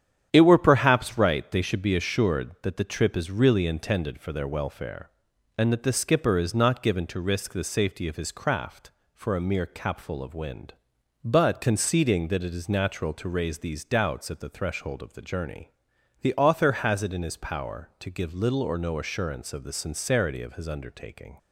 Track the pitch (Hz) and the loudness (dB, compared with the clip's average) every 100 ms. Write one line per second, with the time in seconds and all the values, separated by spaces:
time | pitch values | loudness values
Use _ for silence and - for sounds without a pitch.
0 | _ _ _ 151 165 170 - 131 139 123 | _ _ _ 8 10 10 8 6 6 4
1 | - - 98 73 - 95 90 98 101 90 | 2 2 4 4 0 -2 0 0 2 0
2 | - - 104 73 64 - 98 - 101 - | 0 2 2 2 -4 -6 -8 -4 -6 0
3 | 110 - 82 98 131 107 85 80 - 98 | 0 2 -4 4 4 6 2 -2 -2 -2
4 | 73 64 - 73 69 73 69 - 60 50 | -2 -8 -8 -6 -4 -4 -4 -6 -10 -10
5 | - _ _ _ _ - 113 117 131 123 | -18 _ _ _ _ -2 0 2 0 -2
6 | - 156 120 90 85 113 117 127 117 90 | 0 0 2 2 0 2 2 2 0 0
7 | 85 92 90 98 - 98 - - 98 - | -4 -4 -2 -2 -4 -6 -4 0 -2 -2
8 | 85 78 76 - - 104 67 - - _ | -6 -6 -10 -4 -4 -2 -6 -16 -20 _
9 | _ _ - 92 90 98 85 - 104 87 | _ _ -2 -2 0 0 -2 -6 -6 -6
10 | - 73 65 80 76 57 - _ _ _ | -8 -8 -8 -8 -8 -10 -16 _ _ _
11 | _ _ 117 147 151 95 - 104 - 165 | _ _ 0 2 2 0 0 0 2 2
12 | 139 92 82 95 87 87 85 101 98 - | 4 2 2 -2 -2 -6 -2 0 0 -2
13 | 82 76 92 87 85 78 87 73 - 117 | -6 -6 -4 -2 -2 -4 -8 -8 -2 0
14 | 98 64 - 82 73 - 90 - - 67 | 0 -2 -10 -10 -12 -6 -6 -6 -10 -10
15 | 60 - - 92 76 50 - _ _ _ | -12 -16 -8 -6 -6 -10 -18 _ _ _
16 | _ _ 135 - 143 160 151 127 117 101 | _ _ -2 4 2 4 0 2 -2 0
17 | 101 90 82 - - 78 64 53 78 _ | -2 -4 -6 -8 -8 -6 -8 -10 -16 _
18 | 98 92 85 87 117 135 92 85 85 78 | -12 -6 -6 -2 -2 0 -2 -2 -2 -4
19 | 71 - 85 65 - 73 65 - 80 76 | -6 -6 -6 -6 -10 -12 -10 -8 -6 -8
20 | - 123 87 64 60 73 80 73 64 - | 0 0 0 -4 -10 -10 -8 -8 -10 -14
21 | 55 - 50 65 _ | -16 -16 -20 -20 _